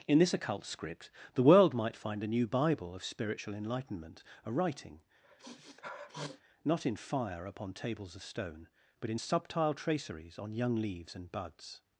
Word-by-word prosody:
In 145 - +8
this 175 +2 +7
occult - - -2
script - - -9 0.2
the 125 - +4
world 175 +3 +11
might 115 -2 -2
find 105 -1 -6
a - - -2
new 120 +2 +2
bible 125 - +1
of 95 - -12
spiritual 110 -2 -5
enlightenment, 105 -6 -7 0.2
a - - -6
writing, 130 - -2 1.6
not - - +1
in - - +1
fire 90 +1 -4
upon 100 -1 -9
tables 100 -4 -7
of 95 - -13
stone, 85 -8 -8 0.3
but 115 - -6
in 115 +1 -2
subtile 165 0 0
traceries 140 - -4
on 105 +1 -8
young 120 +2 0
leaves 100 -7 -4
and 90 -2 -13
buds. - - -10
110 Hz, 160 wpm, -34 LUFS, 95-135 Hz, 1.6 s, world